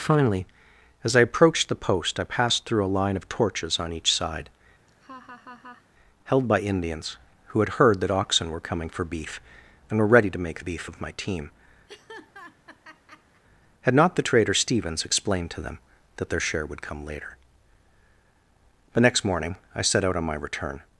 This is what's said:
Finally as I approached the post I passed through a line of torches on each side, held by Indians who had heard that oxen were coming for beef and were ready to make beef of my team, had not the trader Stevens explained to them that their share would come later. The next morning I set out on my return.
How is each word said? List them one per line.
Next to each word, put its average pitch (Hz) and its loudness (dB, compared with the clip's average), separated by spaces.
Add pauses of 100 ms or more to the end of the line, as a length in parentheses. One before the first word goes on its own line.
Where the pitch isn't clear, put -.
Finally 123 2 (560)
as 117 0
I 123 10
approached - 4
the - -4
post - 0
I 95 -2
passed - 0
through 107 2
a 95 0
line 98 2
of - -6
torches - -2
on 85 -6
each 82 -2
side, 82 -4 (1700)
held 131 2
by 104 2
Indians 85 -4 (300)
who 107 0
had 104 -2
heard 107 6
that 92 -2
oxen 95 0
were 82 -10
coming 82 -6
for 90 -6
beef 80 -10 (480)
and 107 0
were 107 4
ready 107 6
to 90 -6
make 82 -6
beef 85 -8
of - -14
my 78 -10
team, 78 -6 (2250)
had 123 2
not 160 4
the 143 2
trader 101 4
Stevens 87 -2
explained 90 -2
to - -10
them 78 -10 (400)
that 92 -4
their 85 -2
share 78 -4
would 73 -12
come 73 -10
later. 73 -12 (1500)
The - 2
next 120 4
morning 87 -2 (180)
I - -4
set - 2
out 92 0
on 85 0
my 78 -2
return. 73 -8 (180)